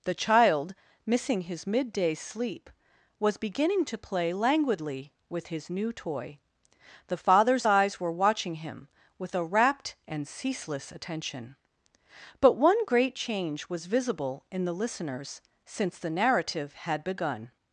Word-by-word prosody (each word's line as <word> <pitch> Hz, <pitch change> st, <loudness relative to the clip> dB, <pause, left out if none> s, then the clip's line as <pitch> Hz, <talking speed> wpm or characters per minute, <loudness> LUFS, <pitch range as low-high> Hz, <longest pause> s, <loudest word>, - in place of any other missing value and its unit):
The 180 Hz, -, -2 dB
child, 195 Hz, -8 st, +5 dB, 0.3 s
missing 240 Hz, -2 st, +1 dB
his 175 Hz, 0 st, -9 dB
midday 205 Hz, -, 0 dB
sleep, 230 Hz, +9 st, -7 dB, 0.5 s
was 210 Hz, -1 st, +2 dB
beginning 310 Hz, -, 0 dB
to 225 Hz, -5 st, -7 dB
play 175 Hz, -5 st, -2 dB
languidly 190 Hz, -, 0 dB, 0.2 s
with 170 Hz, -1 st, -6 dB
his 160 Hz, -2 st, -8 dB
new 210 Hz, +6 st, -3 dB
toy. 150 Hz, -5 st, -8 dB, 0.7 s
The 180 Hz, -2 st, -4 dB
father's 230 Hz, +6 st, +6 dB
eyes 200 Hz, -1 st, +5 dB
were 175 Hz, -2 st, -2 dB
watching 195 Hz, 0 st, +1 dB
him 150 Hz, -3 st, -11 dB, 0.3 s
with 185 Hz, 0 st, -8 dB
a 175 Hz, -2 st, 0 dB
rapt 240 Hz, +10 st, +2 dB
and 150 Hz, -1 st, -6 dB
ceaseless 160 Hz, -, -6 dB
attention. 145 Hz, -6 st, -8 dB, 0.8 s
But 265 Hz, -2 st, +8 dB
one 365 Hz, -, +5 dB
great 250 Hz, -3 st, +3 dB
change 180 Hz, -12 st, -4 dB
was 175 Hz, -1 st, -6 dB
visible 185 Hz, -, -2 dB
in 185 Hz, -1 st, -3 dB
the 175 Hz, -1 st, -2 dB
listeners 155 Hz, -, -6 dB, 0.2 s
since 185 Hz, -4 st, -4 dB
the 170 Hz, -, -5 dB
narrative 170 Hz, -, +1 dB
had 155 Hz, -3 st, -4 dB
begun. 150 Hz, -, -4 dB
185 Hz, 140 wpm, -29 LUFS, 160-230 Hz, 0.8 s, But